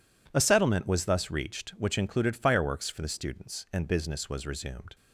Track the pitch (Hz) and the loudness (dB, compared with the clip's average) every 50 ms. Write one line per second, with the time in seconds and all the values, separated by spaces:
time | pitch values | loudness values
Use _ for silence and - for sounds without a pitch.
0 | _ _ _ _ _ - - 135 - - 208 220 196 135 104 90 - - 92 87 | _ _ _ _ _ -2 0 2 6 6 6 6 8 4 4 2 2 2 0 0
1 | - - 92 90 - - 85 76 65 - - - - - - - 104 101 - 107 | 2 2 2 2 0 -2 -4 -4 -4 -4 -8 -10 -12 -12 -6 -4 -2 0 0 0
2 | 98 - - 123 113 120 113 - - 135 127 104 80 71 69 69 - - - - | -2 0 0 0 0 0 -2 2 2 4 4 4 2 0 -2 -4 -6 -8 -6 -6
3 | 80 76 - - - 69 65 - - - - - - _ - 92 82 73 95 85 | -6 -6 -6 -6 -6 -6 -6 -8 -12 -12 -12 -12 -10 _ -4 -4 0 0 0 0
4 | 78 82 76 71 - - 73 69 65 71 71 73 - 69 64 60 - - - _ | 0 -2 -6 -6 -6 -6 -6 -6 -6 -6 -8 -8 -8 -10 -10 -10 -14 -16 -18 _
5 | _ _ | _ _